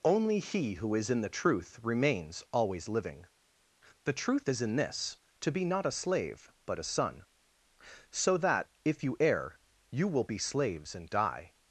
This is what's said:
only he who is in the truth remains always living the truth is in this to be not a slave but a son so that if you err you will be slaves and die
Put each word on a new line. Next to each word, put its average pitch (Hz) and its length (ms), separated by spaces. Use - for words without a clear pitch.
only 214 360
he 151 340
who 107 220
is 110 160
in 120 100
the 101 80
truth - 540
remains 117 680
always 98 380
living 90 380
the 147 120
truth 269 320
is 127 100
in 113 160
this - 440
to 160 100
be 185 120
not 185 220
a 143 60
slave 117 600
but 90 140
a 80 120
son 98 340
so - 280
that 160 300
if 151 200
you 135 160
err 92 400
you 151 160
will 139 160
be 101 160
slaves 95 560
and 85 120
die 87 460